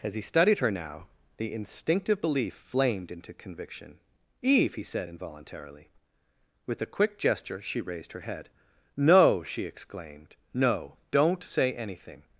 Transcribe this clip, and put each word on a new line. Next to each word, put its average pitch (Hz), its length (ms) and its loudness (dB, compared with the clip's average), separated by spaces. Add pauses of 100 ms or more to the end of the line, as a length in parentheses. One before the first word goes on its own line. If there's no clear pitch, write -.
As 104 120 -4
he 110 60 -2
studied 185 380 4
her 117 120 2
now, 80 360 -6 (300)
the 113 160 -4
instinctive 180 680 -2
belief 139 320 0
flamed 113 580 0
into 87 220 -12
conviction. 82 680 -12 (420)
"Eve!" 247 340 2
he 104 80 -6
said 92 260 -6
involuntarily. 76 800 -12 (800)
With 123 160 -4
a 113 40 -4
quick - 320 -2
gesture 101 440 0
she - 180 -4
raised 85 320 -8
her 92 80 -10
head. 92 300 -10 (460)
"No!" 143 460 8
she 98 220 -6
exclaimed. 80 720 -12 (160)
"No; 107 440 0 (140)
don't 165 320 4
say 131 300 0
anything! 87 520 -10 (160)